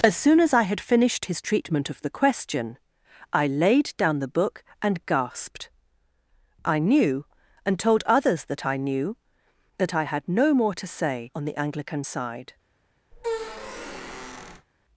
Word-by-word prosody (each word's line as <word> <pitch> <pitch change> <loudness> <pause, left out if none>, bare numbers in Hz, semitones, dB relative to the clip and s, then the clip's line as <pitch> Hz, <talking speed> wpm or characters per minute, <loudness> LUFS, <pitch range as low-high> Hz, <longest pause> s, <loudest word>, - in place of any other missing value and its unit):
As 225 - +6
soon 310 +3 +6
as 330 -2 +5
I 240 -3 +6
had 205 -1 -3
finished 240 0 +3
his 180 -4 -5
treatment 155 -9 -1
of - - -10
the 145 - -4
question, 135 - -1 0.5
I 145 - +3
laid 180 - +3
down 155 -2 +2
the 135 -1 -4
book 170 +10 -2 0.2
and 200 -5 -1
gasped. 125 -2 -3 1.0
I 155 -2 +2
knew, 150 - +3 0.4
and 195 -1 +2
told 220 +3 +3
others 225 - +3
that 145 0 -7
I 135 0 0
knew, 135 +8 -3 0.6
that 185 -2 -1
I 160 -1 +1
had 145 -1 -5
no 260 +12 +3
more 220 -6 +3
to 185 - -8
say 130 -9 -4
on 150 -2 -7
the 150 - -6
Anglican 145 0 -5
side. 125 -2 -7
165 Hz, 150 wpm, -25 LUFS, 140-220 Hz, 1.0 s, As